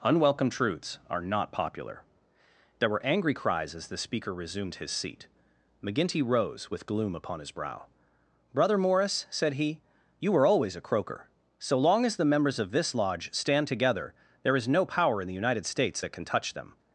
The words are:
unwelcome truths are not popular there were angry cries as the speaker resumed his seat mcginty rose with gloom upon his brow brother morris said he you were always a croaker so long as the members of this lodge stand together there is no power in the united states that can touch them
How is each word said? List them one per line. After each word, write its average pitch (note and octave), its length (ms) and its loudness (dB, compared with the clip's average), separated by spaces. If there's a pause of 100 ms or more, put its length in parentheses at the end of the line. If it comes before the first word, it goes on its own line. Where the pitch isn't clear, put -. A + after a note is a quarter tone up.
unwelcome C#3+ 460 4
truths - 480 -4 (140)
are F2 100 -2
not G2 300 -2
popular D2+ 500 -6 (800)
there A#2 100 4
were G#2 160 -2
angry D#3+ 300 0
cries E2 400 -2
as E2 120 -12
the F2+ 100 -10
speaker G#2+ 360 -6
resumed F2 420 -6
his D2+ 140 -10
seat - 380 -8 (560)
mcginty C#3+ 420 0
rose A#2 460 0
with - 160 -6
gloom G#2+ 280 -2
upon E2 260 -8
his D2 120 -12
brow C#2+ 360 -8 (680)
brother F#3+ 240 4
morris F#3 520 0
said D3 260 0
he D3+ 260 -2 (360)
you F#3+ 140 0
were C#3+ 140 6
always C3+ 320 4
a - 40 -10
croaker - 460 -2 (320)
so - 180 0
long F#3 280 4
as A3 100 0
the D3+ 160 4
members C#3+ 280 2
of G2 120 -2
this D#3+ 220 0
lodge F#2+ 400 -2
stand D3 340 0
together A#2+ 460 0 (280)
there C3 140 2
is A#2+ 140 0
no F3 160 4
power C#3 360 2
in F2+ 60 -6
the F#2 140 -6
united A2 260 -2
states A2+ 340 -2
that E2+ 120 -6
can E2+ 140 -8
touch - 260 -2
them - 240 -12 (180)